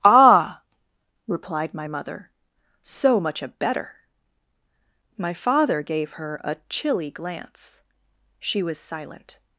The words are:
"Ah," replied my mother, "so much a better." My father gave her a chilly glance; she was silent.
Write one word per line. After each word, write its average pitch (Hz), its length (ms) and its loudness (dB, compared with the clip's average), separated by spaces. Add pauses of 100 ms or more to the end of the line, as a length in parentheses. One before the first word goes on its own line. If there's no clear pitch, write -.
"Ah," 214 580 6 (640)
replied 160 460 -6
my 151 140 -10
mother, 151 460 -12 (500)
"so - 380 2
much 160 220 -4
a - 60 -8
better." - 480 -4 (1200)
My 175 160 -4
father 247 480 2
gave 151 320 -4
her 151 300 -10
a 151 140 -4 (120)
chilly 180 420 -4
glance; - 680 -12 (580)
she - 240 -2
was 165 160 -4
silent. - 600 -10 (180)